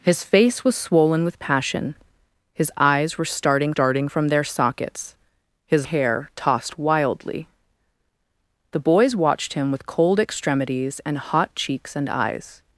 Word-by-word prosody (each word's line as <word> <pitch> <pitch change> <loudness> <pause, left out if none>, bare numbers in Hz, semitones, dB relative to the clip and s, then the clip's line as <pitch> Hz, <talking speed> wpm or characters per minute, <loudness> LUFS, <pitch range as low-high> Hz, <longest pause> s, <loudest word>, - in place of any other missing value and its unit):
His 175 -2 +2
face 235 +5 +4
was 255 -3 +3
swollen 160 -1 +3
with 170 0 -3
passion, 135 0 -2 0.6
his 160 -1 -1
eyes 145 +3 +2
were 165 - -3
starting 145 0 +2
starting 135 -1 +1
from 150 +2 -1
their 145 0 +2
sockets, - - -3 0.5
his 150 -4 +1
hair 130 -5 -2
tossed - - -2
wildly. 155 -3 -1 1.3
The 160 - -2
boys 195 - +4
watched 160 -8 0
him 140 -2 -2
with 135 -1 -5
cold 175 +5 +2
extremities 135 -8 -2
and 150 -1 -3
hot 155 +4 -1
cheeks 135 -4 -5
and 145 -2 -4
eyes. - - -5
150 Hz, 140 wpm, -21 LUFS, 140-165 Hz, 1.3 s, face